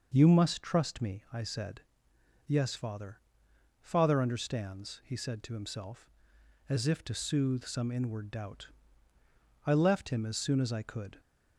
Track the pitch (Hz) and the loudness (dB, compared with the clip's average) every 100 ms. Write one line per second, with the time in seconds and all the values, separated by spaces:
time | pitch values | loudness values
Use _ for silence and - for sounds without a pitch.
0 | _ 127 160 170 170 - - 175 143 - | _ 8 10 10 6 0 0 0 0 -6
1 | 110 98 _ 117 110 - 98 - _ _ | -6 -6 _ -10 -8 -6 -8 -12 _ _
2 | _ _ _ _ - 143 131 - 117 104 | _ _ _ _ -2 0 0 -4 -8 -8
3 | 101 104 _ _ _ _ _ _ - 175 | -12 -14 _ _ _ _ _ _ -2 4
4 | 160 139 123 120 - 127 98 95 101 - | 4 4 2 -2 -4 -6 -6 -10 -14 -16
5 | _ 123 - 113 - 113 101 110 95 117 | _ -8 -6 -8 -8 -10 -8 -10 -12 -16
6 | _ _ _ - - _ - 135 123 160 | _ _ _ -20 -20 _ -4 -2 0 -2
7 | - 113 - 151 135 127 - - 120 123 | -4 -8 -2 0 0 -2 -4 -4 -4 -2
8 | 123 110 104 110 101 101 - - _ _ | -2 -4 -8 -10 -10 -12 -20 -20 _ _
9 | _ _ _ _ _ _ - 151 175 196 | _ _ _ _ _ _ 2 4 4 2
10 | - 120 110 110 - 135 123 113 - 113 | -2 -4 -2 -4 0 0 0 -4 -6 -10
11 | 98 - _ _ _ | -10 -16 _ _ _